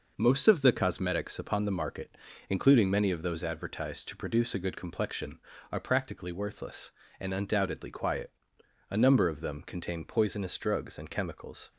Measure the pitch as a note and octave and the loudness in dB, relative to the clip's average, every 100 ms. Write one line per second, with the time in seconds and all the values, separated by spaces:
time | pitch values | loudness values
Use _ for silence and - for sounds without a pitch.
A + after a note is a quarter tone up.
0 | _ - A#2 C3+ - E3+ C3+ - F#2 - | _ 2 4 6 6 6 4 4 0 2
1 | F#2 E2+ - - - G#2 G#2 F#2 D2+ - | 0 0 -2 -6 -2 -2 0 -2 -4 -6
2 | D#2 - - - - F#2+ C3+ C3+ F#2+ G2 | -12 -14 -20 -20 -4 2 6 6 6 4
3 | G#2 F2 F2 E2+ E2 E2 F2 - D#2 D2 | 2 0 -2 -2 -4 -4 -8 -6 -6 -6
4 | - - F#2 A#2 A#2 G2+ F#2 - F2 - | -10 -8 0 0 2 -2 -4 -6 -8 -4
5 | G#2+ - C#2+ - - - - - - C3 | -4 -4 -8 -10 -20 -20 -8 -8 0 -2
6 | - F#2+ F2+ F2 G2+ - - - - _ | -2 -10 -8 -6 -6 -6 -10 -8 -12 _
7 | - _ F#2+ F#2+ G2+ G#2 F#2+ D#2 - - | -20 _ -4 -2 0 0 0 -2 -8 -4
8 | F#2+ C#2+ A#1 _ _ _ _ _ _ G2+ | -2 -2 -6 _ _ _ _ _ _ 4
9 | B2+ C3 F2+ D2 D2+ D2 - F2+ - E2+ | 6 6 4 0 -6 -6 -6 -6 -4 -6
10 | D2+ - G#2+ G#2 F#2+ - G#2+ F#2+ D2+ - | -2 0 0 0 -4 -2 -2 -2 -4 -10
11 | D#2+ - F2+ - C#2+ D2+ - | -6 -4 -4 -6 -12 -12 -14